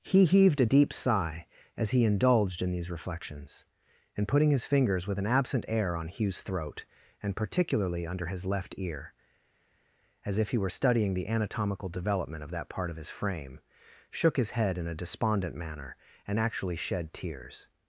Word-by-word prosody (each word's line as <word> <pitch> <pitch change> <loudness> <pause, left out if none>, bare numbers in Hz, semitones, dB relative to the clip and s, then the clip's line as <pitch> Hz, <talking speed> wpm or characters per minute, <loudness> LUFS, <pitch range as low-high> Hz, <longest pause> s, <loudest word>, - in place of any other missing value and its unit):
He 190 0 +7
heaved 190 -3 +6
a 130 - +6
deep 140 +5 +5
sigh 85 -10 +1 0.3
as 110 -1 +1
he 125 -2 +4
indulged 105 -4 +3
in 90 - 0
these 90 0 -4
reflections, 80 -4 -8 0.5
and 105 0 -1
putting 150 +2 +5
his 135 -4 +3
fingers 100 -10 +2
with 100 -1 -2
an 100 - -2
absent 130 +2 +2
air 105 -6 0
on 80 -1 -5
Hugh's 100 +1 -2
throat, 90 -7 -6 0.4
and 100 -2 -3
particularly 105 - 0
under 85 0 -5
his 95 +1 -4
left 95 0 -3
ear, 85 -7 -7 1.1
as 100 +1 0
if 110 - 0
he 125 - +1
were 95 -3 0
studying 110 0 +2
the 90 +1 -3
anatomical 105 -3 -2
development 90 -4 -3
of 75 - -13
that 85 -1 -6
part 90 -2 -4
of 85 - -10
his 80 - -4
frame, 80 -10 -5 0.5
shook 165 - +2
his 120 -5 +2
head 110 -6 0
in 85 -2 -4
a 85 - -4
despondent 95 +3 -1
manner 75 -4 -9 0.3
and 100 +2 -1
actually 105 -6 -1
shed 80 -1 -3
tears. 70 -9 -7
95 Hz, 180 wpm, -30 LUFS, 85-115 Hz, 1.1 s, He